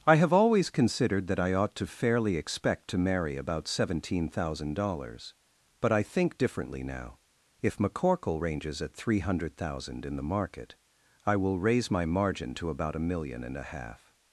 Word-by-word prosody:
I 155 - +10
have 175 +2 +5
always 205 -2 +7
considered 100 - +2
that 95 +1 -1
I 90 +1 +2
ought 100 +2 +1
to - - -3
fairly 115 -5 +1
expect 75 - -2
to - - -3
marry 90 -6 +1
about 70 - -4
seventeen 85 -4 -1
thousand 80 -3 -3
dollars, 100 -9 -5 0.4
but 120 - +2
I 105 -1 +5
think 175 - 0
differently 65 -2 -2
now. 65 -1 -9 0.4
If - - 0
McCorkle 105 - +1
ranges 75 -3 -4
at - - -6
three 110 -3 +1
hundred 90 -3 -3
thousand - - -7
in 70 0 -6
the 70 - -5
market, 95 +4 -4 0.5
I 105 - +4
will 95 -1 +1
raise 115 +4 +3
my 85 - +2
margin 85 -7 0
to 85 -2 -4
about 75 +1 -3
a 80 +1 -2
million 75 -9 -4
and 65 +3 -8
a 70 - -9
half. - - -12
90 Hz, 180 wpm, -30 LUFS, 75-105 Hz, 0.5 s, I